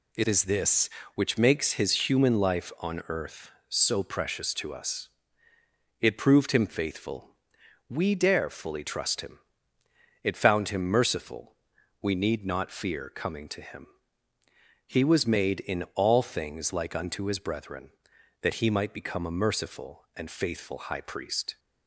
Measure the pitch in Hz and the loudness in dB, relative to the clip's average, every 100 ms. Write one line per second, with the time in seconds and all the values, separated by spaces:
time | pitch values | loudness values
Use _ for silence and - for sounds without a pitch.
0 | _ - 110 101 92 101 - - - - | _ 0 2 2 2 2 2 2 0 -6
1 | - - 98 - 120 143 - - 101 - | -10 -2 0 6 6 6 0 0 0 2
2 | - 135 131 110 95 87 - - 82 82 | 2 4 6 4 2 0 -4 -8 -6 -6
3 | - 80 78 - - _ _ - - 98 | -4 -6 -6 -12 -20 _ _ 0 2 2
4 | 95 - 78 - - - 76 65 - - | -2 -4 -4 -4 -6 -6 -8 -8 -8 -8
5 | - _ _ _ _ _ _ _ _ _ | -12 _ _ _ _ _ _ _ _ _
6 | 113 - 139 139 135 123 104 - 80 - | 2 4 6 6 6 2 2 0 -4 -6
7 | - 67 - _ _ _ - _ _ 127 | -10 -10 -12 _ _ _ -20 _ _ 0
8 | 196 196 180 180 76 - 82 76 73 78 | 0 4 4 4 0 -4 -6 -6 -6 -6
9 | 69 - - - _ _ _ _ _ _ | -4 -6 -8 -16 _ _ _ _ _ _
10 | _ _ 110 - 113 104 101 98 90 110 | _ _ -4 0 0 0 -2 -4 0 0
11 | 123 - - 60 - _ _ _ _ _ | 0 -4 -8 -16 -16 _ _ _ _ _
12 | 101 92 101 113 95 92 92 - 95 76 | -4 0 0 -2 -2 -4 -4 -6 -6 -6
13 | 65 - 92 78 76 - - 69 69 _ | -8 -8 -8 -8 -12 -14 -14 -18 -18 _
14 | _ _ _ _ _ _ _ _ _ 131 | _ _ _ _ _ _ _ _ _ 2
15 | 139 165 117 107 95 95 - 90 87 - | 6 4 4 2 2 0 -2 -4 -2 2
16 | 101 120 123 - 76 78 78 90 82 85 | 6 6 4 -6 -6 -6 -4 -4 -4 -4
17 | 78 - 101 98 - 76 - 69 65 _ | -6 -4 -4 -4 -4 -6 -8 -14 -14 _
18 | _ _ _ _ 87 - 113 104 104 - | _ _ _ _ -2 2 2 2 0 -4
19 | - 87 85 87 107 - 78 - 67 - | -6 -4 -2 0 0 0 -6 -10 -14 -16
20 | _ - 80 - 90 82 - 65 - 71 | _ -12 -12 -6 -6 -6 -10 -12 -8 -8
21 | - 71 65 - - - _ _ | -8 -12 -8 -8 -8 -14 _ _